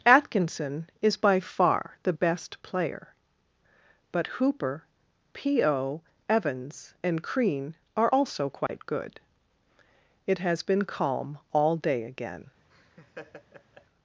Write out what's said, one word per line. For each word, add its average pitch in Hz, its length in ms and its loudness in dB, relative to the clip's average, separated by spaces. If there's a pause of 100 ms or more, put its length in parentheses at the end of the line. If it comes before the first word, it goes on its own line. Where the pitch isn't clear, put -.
Atkinson 165 840 2 (140)
is 214 120 4
by 190 240 4
far - 600 0
the 180 120 0
best 170 520 -2
player, - 460 -6 (1040)
but 170 160 -2 (100)
Hooper, 165 460 -2 (480)
P 285 320 0
O 139 380 0 (260)
Evans, 147 720 -2
and 165 180 0
Crean 160 540 -2 (220)
are 220 140 2
also 202 400 0
quite - 340 -6
good. - 360 -6 (1040)
It 190 100 2
has 175 260 -2
been 196 220 2
calm 139 540 -4 (140)
all 151 240 2
day 143 260 -2
again. 110 460 -10 (1600)